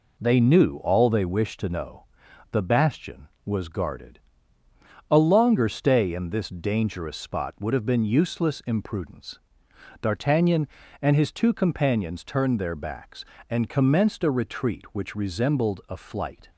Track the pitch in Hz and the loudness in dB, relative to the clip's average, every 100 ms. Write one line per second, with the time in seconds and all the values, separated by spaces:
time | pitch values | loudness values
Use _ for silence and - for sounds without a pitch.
0 | _ _ 117 127 120 170 80 69 85 98 | _ _ 2 4 6 6 4 0 0 4
1 | 120 107 90 98 110 - 95 85 71 - | 4 2 0 0 -2 -4 -6 -4 -8 -14
2 | _ _ - - - 110 90 120 151 - | _ _ -20 -20 -4 -4 0 2 2 -2
3 | - 62 73 _ - 101 82 90 85 65 | -16 -16 -20 _ -6 -4 -4 -4 -6 -6
4 | 62 - _ _ _ _ _ _ - - | -16 -20 _ _ _ _ _ _ -20 -20
5 | _ 151 160 202 240 196 110 - 143 127 | _ 4 6 4 4 4 2 0 2 2
6 | 95 85 87 107 - 90 101 110 107 90 | 2 -2 -4 -6 -6 -6 -2 0 -2 -4
7 | 80 - - 82 69 - 101 127 110 123 | -8 -10 -8 -6 -6 -6 -2 -2 0 0
8 | 107 123 175 - 165 - - 113 - 104 | 2 2 0 -2 -4 -4 -4 -4 -4 -8
9 | 85 90 - - _ _ _ - - - | -8 -14 -20 -20 _ _ _ -20 -20 -6
10 | 110 104 143 156 175 165 147 - - - | -4 -2 0 2 4 2 -2 -8 -20 -4
11 | 147 147 147 - 233 - 185 - 139 117 | 2 2 0 0 0 2 -2 0 0 0
12 | 85 87 - 135 131 117 90 78 80 67 | -2 -8 -6 -2 0 0 -2 -4 -8 -10
13 | - - - - - 117 113 - 131 151 | -16 -20 -20 -20 -6 -4 -2 2 2 4
14 | 214 - 160 127 110 - 123 - - 101 | 2 0 -2 -2 -4 -4 -4 -4 -8 -8
15 | 95 107 101 87 127 143 110 95 - 92 | -6 -4 -4 -2 0 0 0 -4 -10 -14
16 | - 104 76 - - | -8 -6 -6 -8 -20